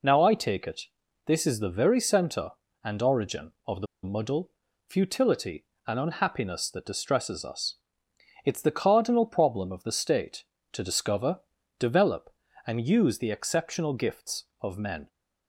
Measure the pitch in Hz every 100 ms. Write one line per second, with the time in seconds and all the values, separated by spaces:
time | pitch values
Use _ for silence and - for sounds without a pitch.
0 | 139 143 185 220 - 95 - - - _
1 | _ _ - 160 - 110 101 90 151 247
2 | - 202 175 - 80 - _ _ 110 104
3 | 123 131 101 80 76 _ - 95 107 _
4 | 95 104 110 147 180 _ _ _ _ 185
5 | 190 - 262 127 101 76 _ _ - 113
6 | 160 - 185 - 101 85 - 92 - 98
7 | - 131 - 87 - - - - _ _
8 | _ _ _ - - - 156 - 190 220
9 | 226 240 226 - 151 117 92 90 - -
10 | - 139 - - _ _ _ - 92 -
11 | - 101 127 185 _ _ _ _ 120 147
12 | 196 85 - _ _ - - 117 120 226
13 | 165 104 117 104 - 170 - - 156 131
14 | 117 - - - - _ 101 95 104 80
15 | 71 _ _ _